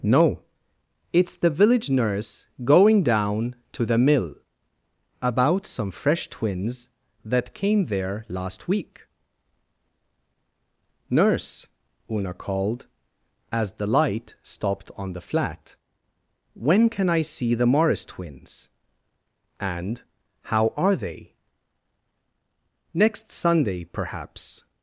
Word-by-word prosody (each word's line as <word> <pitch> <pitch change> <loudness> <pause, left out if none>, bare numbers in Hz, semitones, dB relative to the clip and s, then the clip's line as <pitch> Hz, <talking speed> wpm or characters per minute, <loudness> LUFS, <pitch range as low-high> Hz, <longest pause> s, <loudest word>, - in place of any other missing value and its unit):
'No. - - +4 0.7
It's 180 +1 +3
the 170 - +3
village 205 - +4
nurse 110 -5 -1 0.2
going 195 - +7
down 110 0 0 0.2
to 120 - -1
the 115 0 +1
Mill 125 - +3 0.9
about 130 - +2
some 105 -5 -1
fresh 150 - 0
twins 115 +4 -4 0.3
that 125 +3 -1
came 210 -1 +1
there 100 -1 -3
last 95 0 -6
week. 195 0 -3 2.1
Nurse,' - - +2 0.4
Una 100 -5 -3
called, 100 +5 -4 0.6
as 110 -4 -1
the - - -5
light - - +1
stopped 100 -1 -3
on 95 -2 -7
the 90 - -8
flat, - - -4 0.8
'when 190 - +4
can 195 -5 -1
I 165 -1 +3
see 120 -5 +1
the 120 +1 +2
Morris 155 +6 +3
twins? 75 -8 -8 0.9
And 95 +4 -5 0.4
how 110 0 +1
are 195 +1 +3
they?' - - -8 1.6
'Next 215 +3 +2
Sunday, 145 - +2
perhaps. 85 - -4
120 Hz, 105 wpm, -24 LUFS, -, 2.1 s, going